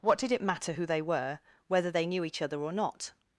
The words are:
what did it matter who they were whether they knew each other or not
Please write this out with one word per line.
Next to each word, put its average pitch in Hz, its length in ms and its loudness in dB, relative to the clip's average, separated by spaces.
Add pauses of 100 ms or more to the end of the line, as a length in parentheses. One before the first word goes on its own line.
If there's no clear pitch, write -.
what 214 160 6
did 247 140 0
it 247 100 2
matter 180 320 -2
who 165 140 -4
they 160 160 0
were 151 380 -2 (280)
whether 180 240 2
they 165 140 2
knew 180 180 0
each 160 180 -6
other 147 180 -2
or 151 120 -4
not 196 400 -4 (260)